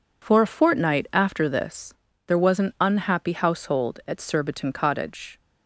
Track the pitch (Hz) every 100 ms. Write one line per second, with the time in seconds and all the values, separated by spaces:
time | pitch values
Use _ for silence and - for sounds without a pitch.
0 | _ _ - 214 214 - 320 277 165 143
1 | - 190 196 - 156 131 - - - _
2 | _ _ - 175 180 185 196 - 190 202
3 | 202 175 - 170 170 170 - 139 120 -
4 | - 147 - 156 147 - 139 - 151 143
5 | - - - - _ _